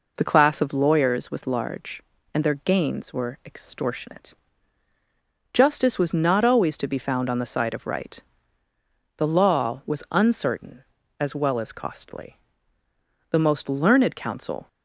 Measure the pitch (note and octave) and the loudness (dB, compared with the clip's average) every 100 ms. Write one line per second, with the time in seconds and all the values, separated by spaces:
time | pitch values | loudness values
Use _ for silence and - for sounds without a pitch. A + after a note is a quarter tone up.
0 | _ - - D#3+ D3 - C#3+ C#3 C#3+ D#3 | _ -4 2 6 4 2 -2 2 4 4
1 | C3 B2 - - - B2 A#2 - - - | 2 0 -4 -8 -4 -2 -4 -8 -12 -16
2 | _ _ _ - D3+ C#3+ - F#3+ C#3+ C3+ | _ _ _ -2 0 0 0 2 2 -4
3 | - C3+ B2 C3+ - - - - C3 - | -6 -6 -6 -8 -18 -20 -20 -4 -4 -4
4 | - - - - _ _ _ _ _ _ | -14 -18 -20 -20 _ _ _ _ _ _
5 | _ _ _ _ _ - B3+ - B3+ - | _ _ _ _ _ 4 4 4 0 2
6 | E3+ E3 E3 G3 A#3 B3+ E3 - C#3 C3+ | 0 0 2 2 4 4 2 0 -4 -4
7 | - B2+ B2+ B2 B2 B2+ A2+ A#2 - - | -2 -2 -2 -2 -2 -2 -4 -4 -6 -8
8 | - - _ _ _ _ _ _ _ _ | -8 -16 _ _ _ _ _ _ _ _
9 | _ _ D3+ E3 G3 D3+ A#2+ B2+ - D3 | _ _ 0 4 4 4 0 -4 -6 -8
10 | - F3 A3+ A3 C3+ G#2 - - _ _ | -2 2 2 2 -2 -4 -8 -20 _ _
11 | _ _ C#3+ D3 C#3+ A#2+ A2 - - - | _ _ -6 -2 -2 0 -4 -8 -10 -10
12 | - - - _ _ _ _ _ _ _ | -14 -14 -16 _ _ _ _ _ _ _
13 | _ _ _ D#3+ D#3 D3 - C#3 E3+ C4 | _ _ _ 2 2 0 -2 0 4 4
14 | G#3+ - A#2+ - - D2+ - _ | 4 -2 -8 -8 -8 -8 -10 _